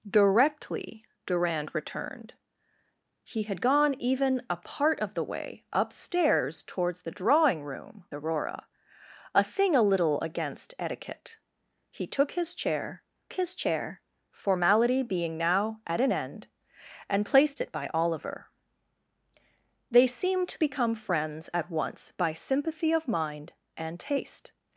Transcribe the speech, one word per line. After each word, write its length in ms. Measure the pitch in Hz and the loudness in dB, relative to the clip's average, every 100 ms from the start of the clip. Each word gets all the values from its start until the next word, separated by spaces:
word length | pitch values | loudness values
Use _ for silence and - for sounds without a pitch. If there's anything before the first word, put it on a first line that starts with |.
| 208 | 2
Directly 960 | 208 202 196 254 - - 175 - 220 _ _ - | 4 6 6 4 0 -8 -8 -8 -14 _ _ -4
Durand 480 | 175 175 160 156 | 0 0 -2 -4
returned 580 | 156 - - - - - _ _ _ _ _ _ _ _ _ | -6 -6 -8 -8 -10 -14 _ _ _ _ _ _ _ _ _
(he 200 | - 226 | -6 -4
had 180 | 214 180 | -2 0
gone 320 | 240 285 294 269 | 2 4 2 0
even 420 | 247 262 269 262 - | -2 2 2 0 -2
a 60 | |
part 440 | 175 - - 294 311 | -6 -6 0 0 2
of 140 | 208 | -2
the 100 | - | -2
way 400 | 156 82 50 - _ | -4 -4 -6 -10 _
upstairs 920 | - 226 - - 349 311 160 131 165 | 0 0 -4 -2 2 4 4 2 -6
towards 400 | - - 175 175 | -8 0 0 -2
the 140 | 170 160 | -10 -2
drawing 440 | 190 302 302 160 | 2 4 4 2
room 440 | 143 117 - - - | -4 -8 -10 -18 -12
Aurora, 540 | 147 156 156 65 - _ _ _ - - - - | -6 -2 -2 -2 -6 _ _ _ -20 -20 -20 2
a 100 | - | 2
thing 340 | 202 - 392 285 | 2 2 4 4
a 60 | |
little 360 | 208 190 160 147 | 4 4 4 2
against 560 | 160 170 156 - - - | -2 -2 -4 -6 -12 -6
etiquette) 580 | 170 127 - - - - _ _ _ _ _ | -6 -6 -8 -12 -12 -16 _ _ _ _ _
he 160 | - 180 | -8 -4
took 240 | - 285 | 0 0
his 240 | - 330 | 0 -4
chair 480 | - 180 151 113 180 _ _ _ | -2 -2 -2 -4 -10 _ _ _
his 220 | - 359 - | -4 -4 -2
chair, 460 | - 156 123 185 _ _ _ | -2 -2 -4 -10 _ _ _
formality 720 | - - 180 175 214 247 254 | -6 0 2 4 4 4 0
being 340 | 233 180 165 160 | 0 -2 -2 -2
now 420 | 165 190 214 220 | 0 2 0 -6
at 160 | - 170 | -4 0
an 100 | 262 | 2
end, 360 | 175 135 147 - _ _ - - - - | 0 -4 -10 -16 _ _ -20 -20 -20 -4
and 160 | 202 | -2
placed 380 | 208 277 294 - | 4 4 4 -2
it 100 | - | -6
by 160 | 151 139 | -4 -2
Oliver. 540 | 160 170 160 - - - _ _ _ _ _ _ _ _ _ _ _ _ _ _ | 0 0 -2 -6 -10 -14 _ _ _ _ _ _ _ _ _ _ _ _ _ _
They 160 | 240 254 | 6 6
seemed 420 | - 359 370 359 | 2 0 0 -2
to 100 | - | -2
become 360 | 294 - 233 | -2 0 -2
friends 560 | 220 - 165 156 151 - | -2 -2 -2 -2 -6 -4
at 160 | 175 156 | -4 -2
once 440 | 160 123 - - - | -2 -2 -6 -14 -4
by 160 | 170 | -2
sympathy 600 | 160 - 269 294 - 311 | -2 -2 -2 -2 -2 0
of 140 | 320 294 | 0 0
mind 460 | 175 156 147 151 _ _ - | -2 -4 -8 -14 _ _ -8
and 220 | 160 170 | -8 -8
taste. 540 | - 285 - - - _ _ | -4 -4 -4 -14 -16 _ _